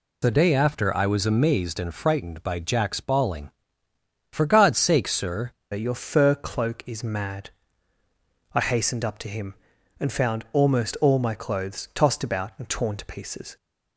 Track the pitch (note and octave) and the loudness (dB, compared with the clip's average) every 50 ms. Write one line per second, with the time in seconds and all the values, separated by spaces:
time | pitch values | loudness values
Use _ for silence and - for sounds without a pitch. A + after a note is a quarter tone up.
0 | _ _ _ _ - B2 G#2+ C3+ E3+ F3+ C#3+ C3 C#3+ D3+ - - G#2 G2 - F#2 | _ _ _ _ 0 2 4 4 4 4 4 4 2 2 2 0 0 0 2 2
1 | G2 G2+ G#2 G2+ F#2+ A2 A2 A#2 C#3+ E3 D3 G2 F2+ F2 - - F2+ F2 E2 - | 2 2 2 2 2 2 4 4 4 4 2 2 0 -2 -4 -4 -4 -4 -6 -2
2 | - D#3 D#3 D3 F2 E2+ E2 D#2+ _ F#2+ F2 F2+ E2 - B2 A#2 G#2+ G2 - - | 0 0 0 0 -2 -6 -10 -6 _ -4 -4 -4 -2 -2 0 0 0 -2 -4 -6
3 | - - C3 C#3 C3 G2+ E2+ D2+ C#2+ C#2 _ _ _ _ _ _ _ _ _ _ | -2 0 0 2 2 0 -2 -6 -10 -14 _ _ _ _ _ _ _ _ _ _
4 | _ _ _ _ _ _ - - D#3 D3 G#3+ A3 G#3 F3 A#2 - - - E3+ C3 | _ _ _ _ _ _ -2 -2 0 4 6 6 6 6 4 2 2 2 2 2
5 | G2 - - - G2+ F2+ E2+ G2+ A#2+ A#2+ _ _ _ _ G#2 G#2 A2 A#2+ B2 - | 2 -2 -4 -4 -4 -4 -4 -4 -6 -6 _ _ _ _ -8 -4 -4 -4 -4 -6
6 | - - - D3+ C#3+ C#3+ C#3+ C#3+ - - - - A#2 A#2 A#2 - - - A#2 G#2 | -8 0 4 6 6 6 4 2 -4 -8 -4 -2 -2 -2 -4 -8 -10 -12 -10 -8
7 | - A2+ G#2+ G#2 G2+ G2 G2 G2 - - _ _ _ _ _ _ _ _ _ _ | -6 -4 -4 -4 -4 -4 -8 -10 -12 -16 _ _ _ _ _ _ _ _ _ _
8 | _ _ _ _ _ _ _ _ _ _ - C3 - - B2+ A#2 A2 - B2+ A#2 | _ _ _ _ _ _ _ _ _ _ -2 -2 0 0 -2 0 0 -2 -4 -2
9 | A#2 A2 G#2 - - G#2+ G2+ F#2 F#2+ F#2+ - _ _ _ _ _ _ _ _ _ | -4 -6 -6 -8 -12 -10 -8 -8 -8 -10 -12 _ _ _ _ _ _ _ _ _
10 | - C3+ - - C3 A#2 A2+ A2 - _ - C#3+ C#3+ C#3+ C3+ B2 A2 - - - | -6 -4 0 0 0 0 0 -4 -6 _ 2 2 4 4 4 2 0 -2 -2 2
11 | D3+ C#3+ C3+ C3 B2 A#2 A2 - - - A2 F#2+ F#2+ G2 G2 - - _ _ - | 4 4 4 4 0 -2 -4 -6 -6 -4 -4 -4 -4 -6 -8 -12 -14 _ _ 2
12 | D3+ C#3 - - - A#2+ - F#2 F#2+ - _ - B2 - - - B2+ A2 G#2 G2+ | 2 2 2 0 -4 -4 -2 -4 -4 -8 _ -14 -8 -6 -4 -2 -2 -4 -4 -6
13 | - - - G#2+ G2+ - - - - - - _ _ _ _ _ _ _ _ | -10 -12 -12 -12 -12 -10 -12 -12 -14 -16 -18 _ _ _ _ _ _ _ _